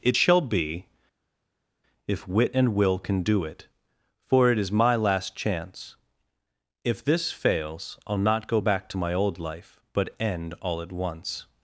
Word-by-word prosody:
It 125 0 +3
shall 175 +7 +7
be, 90 - -2 1.2
if - - -3
wit 110 +6 +2
and 130 -3 +4
will 100 -2 +3
can 95 +1 -2
do 100 -2 +1
it, 80 - -12 0.6
for 130 -2 +5
it 120 - +2
is 100 -2 -1
my 115 +3 +4
last 100 -4 0
chance. 95 -3 -5 0.9
If 120 - -2
this 160 +3 +2
fails, 80 +1 -2
I'll 105 - -2
not 110 +2 +1
go 115 - +3
back 100 -2 0
to 95 - -5
my 85 -2 -2
old 95 -1 0
life, 80 0 -9
but - - -1
end 85 -7 -3
all 85 -3 -3
at 85 +2 -10
once." 90 -2 -5
100 Hz, 165 wpm, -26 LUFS, 85-110 Hz, 1.2 s, shall